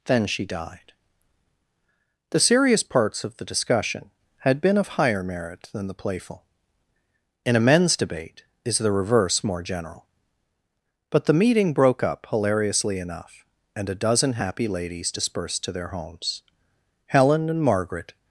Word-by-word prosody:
Then 125 -5 +2
she 100 - -3
died. - - -11 1.4
The 160 - +2
serious 235 - +6
parts - - 0
of - - -10
the - - -11
discussion 100 - -1 0.3
had 135 +1 +1
been 195 +2 +3
of 200 - 0
higher 100 -6 0
merit 90 -1 -10
than 100 -4 -7
the 95 - -9
playful 95 -1 -9 1.0
in 120 - +2
a - - +5
men's 155 +9 +5
debate 80 -1 -7 0.2
is 115 -3 +1
the 110 -2 0
reverse 100 -2 +2
more 90 -7 -4
general? 85 -2 -9 1.0
but - - +1
the 155 - +4
meeting 205 0 +4
broke 130 -2 +3
up - - -3
hilariously 105 -2 0
enough, 85 -3 -13 0.3
and 100 -2 -6
a 95 - -4
dozen 120 +7 +2
happy 115 0 -4
ladies 85 -2 -5
dispersed - - -4
to - - -4
their 90 -1 -8
homes. 85 -3 -7 0.6
Helen 150 +4 +4
and 160 0 -2
Margaret 95 - -1
110 Hz, 150 wpm, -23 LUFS, 90-135 Hz, 1.4 s, serious